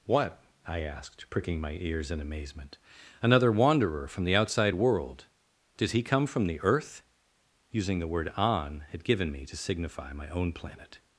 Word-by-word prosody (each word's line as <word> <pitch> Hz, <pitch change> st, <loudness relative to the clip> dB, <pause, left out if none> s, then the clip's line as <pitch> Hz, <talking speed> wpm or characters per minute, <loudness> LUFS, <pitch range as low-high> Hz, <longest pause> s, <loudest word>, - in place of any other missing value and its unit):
"What!" -, -, +1 dB, 0.2 s
I 85 Hz, +1 st, -5 dB
asked, 75 Hz, -2 st, -10 dB
pricking 85 Hz, -3 st, -3 dB
my 75 Hz, -1 st, -6 dB
ears 80 Hz, -2 st, -5 dB
in 85 Hz, -, -3 dB
amazement, 75 Hz, 0 st, -11 dB, 0.4 s
"another 125 Hz, 0 st, +7 dB
wanderer 110 Hz, -, +4 dB
from 90 Hz, +5 st, -5 dB
the 90 Hz, +2 st, +3 dB
outside 105 Hz, -1 st, +4 dB
world! 90 Hz, -, +1 dB, 0.5 s
Does -, -, +1 dB
he 115 Hz, +1 st, +2 dB
come 135 Hz, +3 st, +3 dB
from 130 Hz, -9 st, 0 dB
the 80 Hz, -3 st, -4 dB
earth?" -, -, +1 dB, 0.7 s
using 100 Hz, -5 st, -1 dB
the 85 Hz, -, -4 dB
word 80 Hz, -1 st, -3 dB
An 75 Hz, -9 st, 0 dB
had 85 Hz, -1 st, -11 dB
given 95 Hz, -11 st, +1 dB
me 65 Hz, -2 st, -11 dB
to 70 Hz, -, -12 dB
signify 85 Hz, -7 st, -6 dB
my 75 Hz, +2 st, -11 dB
own 90 Hz, 0 st, -2 dB
planet. -, -, -15 dB
85 Hz, 170 wpm, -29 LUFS, 75-110 Hz, 0.7 s, another